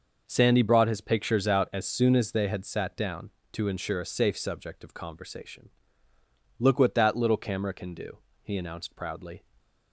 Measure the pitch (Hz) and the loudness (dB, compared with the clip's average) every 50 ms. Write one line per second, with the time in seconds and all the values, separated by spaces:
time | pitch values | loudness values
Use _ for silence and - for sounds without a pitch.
0 | _ _ _ _ _ _ - - 123 123 123 123 113 101 117 113 113 113 113 - | _ _ _ _ _ _ 2 4 4 6 6 6 6 6 6 4 4 4 0 -4
1 | _ - 117 107 - - 113 104 95 107 98 98 92 - - 98 - - - - | _ -2 -2 -2 0 0 0 0 2 2 2 2 0 0 -4 -8 -6 -6 0 2
2 | 123 127 127 127 113 - - 110 104 98 101 98 98 - - 107 95 92 _ - | 4 4 6 4 2 0 -2 -2 -2 0 -2 -6 -6 -6 -4 -4 -4 -4 _ -4
3 | 110 95 85 87 101 98 _ _ _ _ - - 107 101 92 92 - - 101 90 | -4 -4 -4 -8 -12 -14 _ _ _ _ -6 -2 -2 -2 -2 -2 -4 -4 -4 -4
4 | 85 - - - 117 104 95 - - 101 87 82 - 82 80 _ - - _ - | -4 -6 -2 0 0 0 0 -2 -6 -8 -8 -8 -10 -14 -14 _ -20 -18 _ -10
5 | 82 85 80 82 - - - - - - - - - - _ _ _ _ _ _ | -10 -10 -10 -12 -14 -14 -14 -14 -14 -14 -18 -18 -20 -20 _ _ _ _ _ _
6 | _ _ _ _ _ _ _ _ _ _ _ - 117 131 131 135 131 120 _ 117 | _ _ _ _ _ _ _ _ _ _ _ 2 4 4 6 6 4 4 _ 4
7 | 110 110 - 117 117 110 110 104 - - 98 95 98 98 92 - 90 90 85 82 | 2 2 2 2 2 2 2 0 0 -4 -4 -4 -4 -6 -6 -8 -10 -12 -10 -12
8 | 85 85 85 _ _ _ _ _ _ - 101 95 87 85 82 82 - - _ - | -12 -14 -14 _ _ _ _ _ _ -6 -6 -6 -6 -6 -10 -10 -12 -14 _ -10
9 | 90 80 80 85 90 85 87 90 _ _ _ _ _ _ _ _ _ _ | -8 -8 -8 -10 -10 -14 -14 -14 _ _ _ _ _ _ _ _ _ _